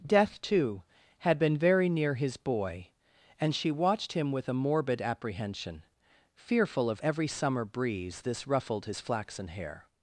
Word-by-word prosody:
Death, 205 0 +5
too, 130 - +1 0.4
had 165 -3 +4
been 155 -1 +4
very 180 +3 +6
near 150 -4 +1
his 135 -1 -2
boy; 95 -9 -3 0.5
and 155 0 +2
she 160 - +1
watched 185 +8 +1
him 150 -5 0
with 130 -1 -3
a - - 0
morbid 135 -1 +1
apprehension, 100 -8 -5 0.5
fearful 200 - +1
of 110 - -4
every 155 +1 +1
summer 130 -5 -1
breeze 100 -5 -4
this 120 +2 -5
ruffled 125 -7 -1
his - - -6
flaxen 95 -3 -5
hair. 85 +1 -10
130 Hz, 155 wpm, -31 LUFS, 110-155 Hz, 0.5 s, very